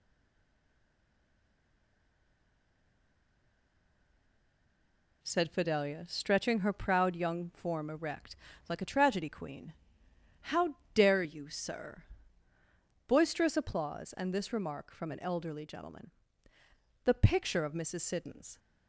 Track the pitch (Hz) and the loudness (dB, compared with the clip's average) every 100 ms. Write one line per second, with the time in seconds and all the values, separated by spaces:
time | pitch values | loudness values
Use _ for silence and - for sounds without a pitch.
0 | _ _ _ _ _ _ _ _ _ _ | _ _ _ _ _ _ _ _ _ _
1 | _ _ _ _ _ _ _ _ _ _ | _ _ _ _ _ _ _ _ _ _
2 | _ _ _ _ _ _ _ _ _ _ | _ _ _ _ _ _ _ _ _ _
3 | _ _ _ _ _ _ _ _ _ _ | _ _ _ _ _ _ _ _ _ _
4 | _ _ _ _ _ _ _ _ _ _ | _ _ _ _ _ _ _ _ _ _
5 | _ _ - - 170 - 165 151 143 156 | _ _ -2 0 0 0 0 0 -2 -6
6 | 175 - - 196 - 226 202 - - 185 | -8 -8 2 2 4 2 0 -2 2 4
7 | 185 170 170 170 175 - 175 165 151 156 | 4 2 -2 -2 -6 -6 -4 -2 -4 -6
8 | 160 - - - - - - 170 190 277 | -6 -6 -12 -20 -20 -20 -8 -6 -2 4
9 | 285 196 151 - 160 139 156 - _ _ | 4 4 -6 -8 -12 -12 -16 -18 _ _
10 | - _ _ _ - 320 349 269 _ - | -20 _ _ _ -2 2 0 -2 _ 6
11 | 196 196 165 151 143 - - - - - | 6 6 0 -6 -10 -8 -8 -8 -12 -16
12 | - - - _ _ _ _ _ _ _ | -20 -20 -20 _ _ _ _ _ _ _
13 | - 269 330 - 330 311 - 175 151 - | 4 4 4 2 2 2 -2 -4 -4 -6
14 | - - 185 185 202 226 170 143 - - | -10 -6 -4 -4 -4 -4 -4 -8 -12 -10
15 | 160 135 180 175 165 151 151 98 80 78 | -8 -6 -4 -4 -6 -10 -12 -12 -14 -16
16 | - _ _ _ - _ _ _ _ _ | -20 _ _ _ -20 _ _ _ _ _
17 | - 247 - 370 - 180 151 165 160 175 | 0 6 6 6 0 -2 -2 -4 -6 -6
18 | - 175 - - - - _ _ | -4 -6 -6 -16 -16 -18 _ _